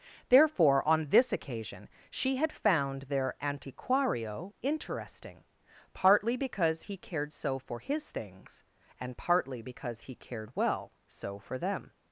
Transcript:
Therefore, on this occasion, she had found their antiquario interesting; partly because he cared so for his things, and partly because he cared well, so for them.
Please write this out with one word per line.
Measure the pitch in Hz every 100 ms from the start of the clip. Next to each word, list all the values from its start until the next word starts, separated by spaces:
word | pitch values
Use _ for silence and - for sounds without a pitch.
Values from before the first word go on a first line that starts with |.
| - - _
Therefore, | 254 302 - 151 135 -
on | 160 147
this | 202 254
occasion, | - - 117 110 95 - - -
she | - 262 262
had | 302
found | - 208 160 139 135
their | 135 139 131 -
antiquario | 143 143 143 - - 262 262 127 110 107 190 _
interesting; | 269 311 - 127 107 - 98 85 _ _ _ - _
partly | - 190 202 220 247
because | 269 - 165 160
he | - 196
cared | - 160 151
so | - 147 135
for | - 120
his | - 302 -
things, | - 104 95 - - _ _ _ _
and | 127 127
partly | - 175 - 127
because | 113 - 127 117
he | - 123
cared | - 113 110 190
well, | 220 107 101 _ _
so | - 104 101
for | - 127
them. | 180 170 - _ _